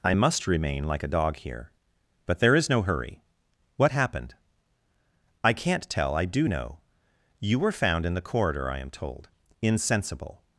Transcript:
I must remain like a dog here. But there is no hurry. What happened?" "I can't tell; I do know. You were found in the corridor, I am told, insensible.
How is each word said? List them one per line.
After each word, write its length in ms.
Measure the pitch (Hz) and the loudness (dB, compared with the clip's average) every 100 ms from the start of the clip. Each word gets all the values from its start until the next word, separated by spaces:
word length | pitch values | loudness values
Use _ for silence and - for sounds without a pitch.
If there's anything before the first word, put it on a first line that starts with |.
I 100 | 90 | 2
must 360 | 95 131 - - | 4 4 2 0
remain 380 | 82 76 69 78 | 2 2 -2 -2
like 180 | 73 | -4
a 40 | 71 | -2
dog 300 | 80 78 76 | 0 0 -2
here. 340 | 76 58 - _ _ _ _ _ | -10 -12 -14 _ _ _ _ _
But 140 | - 87 | -4 2
there 160 | 117 | 6
is 140 | 147 156 | 4 4
no 140 | 123 | 0
hurry. 380 | 95 76 60 - _ _ _ _ _ - | 2 -2 -4 -12 _ _ _ _ _ 2
What 140 | 143 | 2
happened?" 440 | 135 127 67 60 - _ _ _ _ _ _ _ _ _ _ | 2 -2 -2 -10 -16 _ _ _ _ _ _ _ _ _ _
"I 100 | 110 | 0
can't 360 | 113 170 180 - | 2 -2 -2 -2
tell; 260 | - 69 | -2 0
I 100 | 76 | 0
do 240 | 90 131 156 | -2 0 -2
know. 320 | 78 60 67 _ _ _ _ _ _ | -2 -6 -12 _ _ _ _ _ _
You 200 | 101 131 | -2 2
were 120 | 208 | 0
found 340 | - 101 82 | 2 2 2
in 80 | 85 | 0
the 80 | 90 | -2
corridor, 500 | - 120 92 71 65 | -2 0 2 0 -4
I 80 | 67 | -6
am 100 | 67 | -10
told, 400 | - 71 64 - _ _ _ | -10 -10 -10 -18 _ _ _
insensible. 800 | 110 110 - 110 - 71 73 - _ | 0 0 0 -2 -2 -10 -12 -16 _